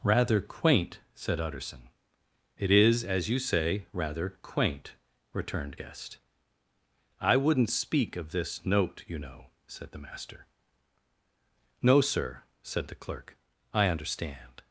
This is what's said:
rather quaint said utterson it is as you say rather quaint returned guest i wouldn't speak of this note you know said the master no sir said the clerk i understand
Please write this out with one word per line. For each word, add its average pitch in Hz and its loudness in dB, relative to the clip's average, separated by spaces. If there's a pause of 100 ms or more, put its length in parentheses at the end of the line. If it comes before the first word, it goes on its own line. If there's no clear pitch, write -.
rather 110 4
quaint - 2 (140)
said - -4
utterson 67 -8 (680)
it 95 2
is 113 8
as 95 -2
you 123 0
say 92 0
rather 82 -2 (100)
quaint 82 -4 (380)
returned 73 -6
guest - -14 (1000)
i 98 4
wouldn't 135 2
speak - -2
of 80 -8
this - -4
note 92 2
you 82 -6
know 69 -12 (200)
said - -14
the 73 -14
master - -16 (1300)
no 131 6
sir 65 -4 (200)
said 80 -4
the - -12
clerk - -12 (360)
i 104 2
understand - -8